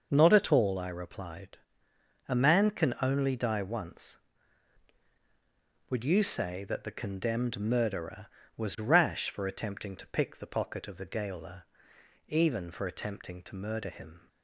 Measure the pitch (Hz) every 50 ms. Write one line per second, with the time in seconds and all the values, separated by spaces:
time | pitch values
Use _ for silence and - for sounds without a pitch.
0 | _ _ 147 143 156 170 208 202 - - 151 131 107 98 95 92 90 92 87 87
1 | 90 - - - 95 85 82 87 87 - - _ _ _ _ _ _ _ _ _
2 | _ _ _ _ _ - 131 123 131 143 165 190 208 214 208 - 165 131 120 -
3 | 135 131 139 143 139 135 131 117 - 113 110 104 98 92 110 113 87 82 - -
4 | - - - _ _ _ _ _ _ _ _ _ _ _ _ _ _ _ _ _
5 | _ _ _ _ _ _ _ _ _ _ _ _ _ _ _ _ _ _ 131 117
6 | 113 135 175 214 202 - - - 98 90 90 95 101 98 107 - - 107 - -
7 | - 101 98 95 - 113 113 117 123 120 - - 104 110 120 123 117 107 - 87
8 | 82 85 90 95 101 - _ - - _ _ - 110 101 - - 107 113 156 175
9 | 160 104 85 - - - - - 98 95 - - - 104 101 - - 101 95 -
10 | - - - - 139 - - - 104 - - 113 101 - - 98 - - 92 87
11 | 95 90 - 110 104 101 92 85 82 85 92 92 - _ _ _ _ _ - -
12 | - _ _ _ _ _ 156 160 170 160 127 98 87 87 - - 104 90 - -
13 | - 107 101 - - - 90 90 - - - 95 98 107 110 110 - - - -
14 | - 78 82 85 - _ _ _